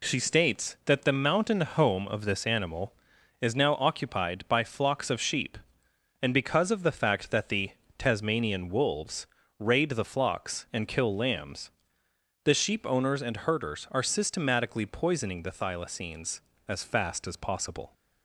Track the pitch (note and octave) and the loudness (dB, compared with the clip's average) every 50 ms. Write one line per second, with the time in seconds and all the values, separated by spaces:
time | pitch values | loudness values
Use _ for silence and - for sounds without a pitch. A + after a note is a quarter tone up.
0 | - - - B2+ - - - D#3 E3+ C#3+ G#2 - - - - _ _ - C#3+ C3+ | -2 -2 -2 0 0 4 4 4 4 4 0 -2 -6 -8 -8 _ _ 2 2 4
1 | - D3 C#3 C3+ C#3 C#3+ E3+ G#3 A3 - A3 G3 D#3 - - - D#3 A#2+ F#2+ F#2+ | 4 2 2 2 2 2 2 2 2 2 2 0 0 0 4 4 4 4 4 2
2 | G2 G2+ G#2+ G#2 G#2+ G#2 G2 - - A#2 A#2 A2 F#2+ E2+ D#2+ E2 G2 - _ _ | -2 -4 -4 -2 0 0 0 0 0 0 0 0 0 -2 -4 -6 -6 -8 _ _
3 | _ _ _ _ _ _ _ _ B2+ A#2 A2+ C3+ C#3+ D3 D3 - C3 D3+ - - | _ _ _ _ _ _ _ _ -2 0 2 4 4 4 4 4 2 0 2 0
4 | C#3+ A#2+ - G2+ F2+ E2+ F2+ F#2+ - _ A#2+ A#2 A2+ - - - C#3+ C#3 C#3+ - | -8 -4 -2 -2 0 0 -2 -6 0 _ 2 2 2 0 -2 0 0 0 0 0
5 | - - C3 A#2 - - - C#3 F2 - - - - _ _ _ _ _ _ _ | -2 -4 -2 0 0 -2 -2 -2 -4 -6 -10 -16 -18 _ _ _ _ _ _ _
6 | _ _ _ _ - B2 B2 C#3 B2+ - - D#3 F3+ F#3 A3+ G3 F3 D#3+ - - | _ _ _ _ -2 2 2 2 2 4 2 2 2 2 -2 0 0 -2 0 2
7 | - G#2+ G2+ G2 - - - A2 - - A2 G2 F#2+ F#2+ - _ _ _ _ - | 2 2 2 0 -2 0 0 0 0 0 -2 -2 -2 -4 -8 _ _ _ _ 0
8 | - C3+ A2+ G#2 G#2+ G#2+ A2 A#2 A#2 A2 G2+ F#2 F2+ F2 F#2 A#2 C#3+ A2 D2 D2 | 2 2 2 2 0 0 0 2 2 0 0 -2 -4 -2 0 2 2 2 0 -4
9 | D#2+ - - - - _ _ _ _ _ _ _ G#2+ A2 A#2+ C3+ D#3 D3 B2+ A2 | -6 -8 -10 -12 -12 _ _ _ _ _ _ _ 2 4 4 4 4 2 0 -2
10 | A#2+ - - C3+ C3 A2+ E2+ - - - - - - _ - A2+ A2 - - C#3+ | -2 -2 0 0 0 0 0 -2 -6 -8 -8 -8 -8 _ -2 -2 -2 0 2 2
11 | B2+ A2 G2 G2 A#2 C3 A2+ D#2 D2 C#2 C#2 - - - _ _ _ _ _ _ | 2 2 2 0 0 0 -2 -2 -4 -10 -12 -14 -16 -18 _ _ _ _ _ _
12 | _ _ _ _ _ _ _ _ _ D3+ C#3+ - - - G#3 A3 - - C3 B2+ | _ _ _ _ _ _ _ _ _ 2 4 4 2 0 -2 -4 -2 0 0 2
13 | C3 C3+ C#3 C3+ B2 A#2+ A2+ - - - D#3+ D#3 D#3 D3+ D3 - - - - C3 | 2 0 0 -2 -4 -6 -6 -2 0 0 0 0 -2 -6 -8 -10 -10 -2 -2 -2
14 | B2+ - - G#3 G#3 - - F#3+ D#3 C3+ B2+ A#2+ A#2+ - - A2+ G#2+ - - - | 0 0 0 0 0 0 -2 0 0 2 2 2 0 0 -2 -4 -4 -4 -2 -2
15 | - F3 F3+ D3+ C3 G2 F#2 E2+ E2 F#2 - - G#2 F#2+ F2+ F2 F2 - - - | 0 0 0 0 -2 -4 -6 -4 -6 -8 -6 -4 -4 -4 -2 -4 -6 -8 -8 -8
16 | F#2+ E2+ D#2+ E2 D#2+ - - - _ _ _ _ _ - G2+ - - - - A2+ | -8 -10 -10 -8 -8 -8 -8 -10 _ _ _ _ _ -6 -6 -6 -4 0 0 0
17 | G2 E2+ - - - F#2+ F2 - - - F#2+ - - - E2+ - A#1+ - _ _ | 0 0 -4 -6 -8 -8 -8 -6 -4 -4 -2 -2 -4 -6 -6 -10 -12 -12 _ _
18 | _ _ _ _ | _ _ _ _